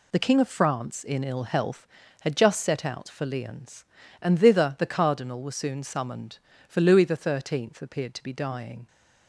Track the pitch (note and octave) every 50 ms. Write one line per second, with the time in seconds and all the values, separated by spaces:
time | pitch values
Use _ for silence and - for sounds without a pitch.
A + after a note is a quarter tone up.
0 | _ _ - F3 - - C4 C4+ B3+ - - - F#3 D#3 C3+ A#2 A#2 - - -
1 | - - C#3+ C3+ C3+ C3+ B2+ B2+ A#2+ - - C#3+ A#2 A2+ - - _ _ _ -
2 | - - _ _ - D#3+ D3 - A3 G#3 F#3+ - - - D#3 - - D3 A#2+ G2
3 | - - - - D3+ C3+ C3+ C3 A#2 A2 - - B2+ - - - _ _ _ -
4 | - - - _ - F3+ F3+ D#3 G3 A#3 G#3+ F#3 D#3 C3+ C#3 - F3 - - -
5 | F3 D3+ C#3+ C3 B2+ B2+ B2 B2 C3 C#3+ C3+ - - C#3+ C3+ C#3 C#3 - - C#3+
6 | B2+ B2 A#2+ A#2 A2+ A2+ - _ _ _ _ _ _ _ - F3+ E3+ F3 F#3 G3
7 | F3 - E3 - - E3 C#3+ C3+ - - D#3 C3+ A#2 A2+ - - D3 B2+ - D3
8 | C3 A#2+ - - _ C3+ C3 - D3 C3+ B2+ B2 A#2 A#2 A#2+ A#2 A#2 _ _ _
9 | _ _ _ _ _